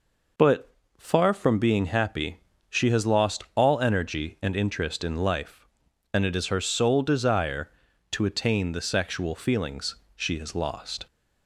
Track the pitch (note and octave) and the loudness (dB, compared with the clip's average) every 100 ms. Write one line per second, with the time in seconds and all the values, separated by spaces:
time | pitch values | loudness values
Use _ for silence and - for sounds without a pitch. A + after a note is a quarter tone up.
0 | _ _ _ - D3+ A#2 - _ _ _ | _ _ _ 4 4 4 -2 _ _ _
1 | - E3 F3+ G3+ - G#2+ A#2 G#2 F#2 A2+ | 0 2 2 2 0 2 2 2 0 -2
2 | G#2+ D#2 D#2 E2+ _ _ _ - B2 A#2 | -2 -4 -6 -8 _ _ _ 0 2 2
3 | G#2+ G#2+ G#2+ - - - C3 C#3 B2 G2 | 2 2 2 -2 -6 2 2 4 2 0
4 | E2 D#2 D#2 - G2 F#2+ G#2 - D#2+ - | -2 -6 -8 -4 -4 0 -2 -2 -4 -4
5 | E2+ E2 F#2+ D#2+ D2 - _ _ _ _ | -4 0 0 -2 -6 -18 _ _ _ _
6 | _ G2+ F#2+ F2+ - F#2+ - - A#2 C3+ | _ 0 0 0 -2 -2 -2 0 2 4
7 | C#3 C#3+ B2 G#2 D#2+ C#2 - _ _ _ | 2 0 2 2 0 -4 -8 _ _ _
8 | _ - G#2 - A#2 G#2+ F2 E2+ - G2 | _ -2 0 0 0 0 0 -4 -2 -2
9 | F2 - E2+ D#2 - A#2 D2+ C#2 - - | -2 -4 -4 -2 0 0 -2 -6 -10 -12
10 | _ - - D#2+ D#2 E2+ D#2 - - - | _ -10 -6 -6 -6 -4 -4 -6 -12 -12
11 | - _ _ _ | -14 _ _ _